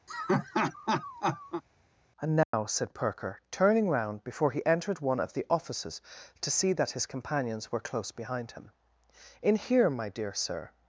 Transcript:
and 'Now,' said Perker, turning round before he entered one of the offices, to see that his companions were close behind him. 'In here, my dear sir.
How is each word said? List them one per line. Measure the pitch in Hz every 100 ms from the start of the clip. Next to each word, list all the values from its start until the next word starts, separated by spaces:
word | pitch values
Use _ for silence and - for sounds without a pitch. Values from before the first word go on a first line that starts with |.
| - - - 370 - - 185 - - 190 - - 208 - - 170 _ _ _ _ _ _
and | 156 156
'Now,' | 156 113 107
said | - 117
Perker, | - 117 - 101 95 _
turning | - 190 226 208
round | 131 107 104
before | - - 147
he | 131
entered | - 165 185 180
one | 139 131
of | -
the | 139 -
offices, | 165 - 127 82 - - - - _
to | -
see | - 190
that | 170 139
his | 127 -
companions | 135 - 147 123 110 -
were | 117
close | - 123 101
behind | - 113 123 117
him. | - - _ _ _ _ - - -
'In | 196 214
here, | - 254 190
my | 127 107
dear | 104 107
sir. | - - 82 80 _